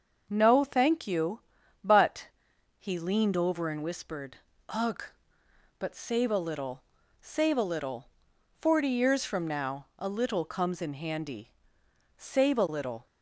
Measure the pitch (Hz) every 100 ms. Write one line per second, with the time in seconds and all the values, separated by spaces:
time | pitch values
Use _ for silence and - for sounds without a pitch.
0 | _ _ _ 208 220 262 277 254 269 330
1 | - 175 160 226 _ _ _ _ 190 208
2 | 175 - - _ _ _ _ _ - 175
3 | 170 214 214 180 175 170 165 151 156 175
4 | - 151 135 - _ _ - 214 233 196
5 | - _ _ _ _ _ _ _ 190 -
6 | - 240 240 208 165 147 135 127 _ _
7 | _ _ - - 311 269 196 165 139 123
8 | - _ _ _ _ _ 320 320 277 247
9 | 254 269 - 190 165 147 135 139 - _
10 | 196 202 247 196 156 - 180 175 160 139
11 | 165 156 147 113 113 _ _ _ _ _
12 | _ _ - 262 277 247 180 151 131 117
13 | _ _